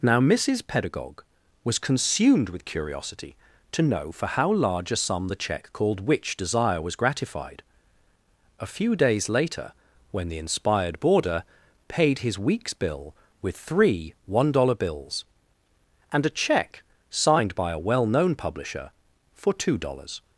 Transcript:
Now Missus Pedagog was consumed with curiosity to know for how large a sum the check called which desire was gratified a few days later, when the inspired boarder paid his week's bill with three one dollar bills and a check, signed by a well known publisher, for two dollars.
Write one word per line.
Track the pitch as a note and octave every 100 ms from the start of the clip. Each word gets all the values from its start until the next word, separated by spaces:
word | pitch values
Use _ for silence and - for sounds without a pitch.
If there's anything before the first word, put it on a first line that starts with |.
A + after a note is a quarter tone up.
Now | A#2+ A#2+
Missus | C3 A3 - B3+
Pedagog | - C3 F2+ - B1+ - _ _ _ _
was | A#2+ -
consumed | - C3 - - A#3+ A#3+ F#2+
with | F2
curiosity | - - D2+ C#2+ - - C#2+ - _ _ _
to | -
know | D#3+ F2 D2
for | -
how | F#2+ - D#3+
large | G#3 A2+ F2+ F2+
a |
sum | A2+ - F2+
the | F#2
check | G2 - D#2 -
called | - G#2+ G2
which | G2 C#3 - -
desire | F2+ A#2 A#2 F2
was | E2+
gratified | - B2 C#3+ A#2+ - - - _ _ _ _ _ _ _ _ _ _
a | G2+
few | - A3 G#3+
days | C3+ G#2+ -
later, | A#2 D#3+ - A1 _ _ _ _
when | G2+ F2
the | D#2+
inspired | E2 - G#2+ G#2+ F2 D#2
boarder | D3+ F#3+ F2+ E2+ - _ _ _ _
paid | - D3+ C3
his | A#2+ F#2+
week's | A2 A3+ -
bill | - F2 C#2+ C#2+ - _ _
with | F#2+
three | - - E3+ G#3+ F2+ D#2 _
one | - A#2 D3
dollar | C3+ B2+
bills | A#2+ F#2 D2 C2+ - - _ _ _ _ _ _ _ _
and | D3
a | D3
check, | - - C#4+ - - _ _ _
signed | - - D#3 G#2
by | F#2 F2
a | E2
well | F2+ B2+
known | A2 B2+ F3+
publisher, | D#3 E2 D2 C#2 D2 C2+ _ _ _ _
for | _ G3+
two | F#3+ - A2
dollars. | D2+ C2+ C#2+ - _